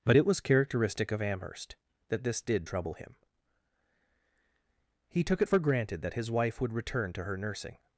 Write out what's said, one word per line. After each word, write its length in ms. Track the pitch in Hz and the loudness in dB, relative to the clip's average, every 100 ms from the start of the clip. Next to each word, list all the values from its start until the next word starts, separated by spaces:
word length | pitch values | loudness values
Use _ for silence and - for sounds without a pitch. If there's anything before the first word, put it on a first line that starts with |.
But 140 | 120 | 8
it 100 | 123 | 6
was 160 | 180 185 | 6 0
characteristic 680 | - 135 139 123 110 - 107 | 4 4 4 0 0 0 -4
of 100 | 107 | -2
Amherst 540 | 104 95 92 - - - _ _ _ | -2 -4 -8 -14 -16 -18 _ _ _
that 140 | 113 | -4
this 180 | 123 113 | -2 -4
did 260 | - 104 | 0 -2
trouble 280 | 82 95 82 | 0 -4 -4
him. 220 | 78 - - _ _ _ _ _ _ _ _ _ _ _ _ _ _ _ _ _ _ _ | -8 -14 -20 _ _ _ _ _ _ _ _ _ _ _ _ _ _ _ _ _ _ _
He 140 | 175 | -2
took 180 | 165 185 | 0 2
it 80 | 202 | 2
for 120 | 196 | 2
granted 440 | 147 131 107 87 | 2 0 0 -4
that 120 | 87 | -4
his 160 | 123 113 | -4 -2
wife 300 | 117 117 - | 0 0 0
would 120 | 123 | -2
return 400 | 113 - 127 98 | -2 -4 -4 -4
to 120 | 90 | -6
her 120 | 92 95 | -6 -4
nursing. 420 | 104 98 - - _ | -6 -6 -12 -14 _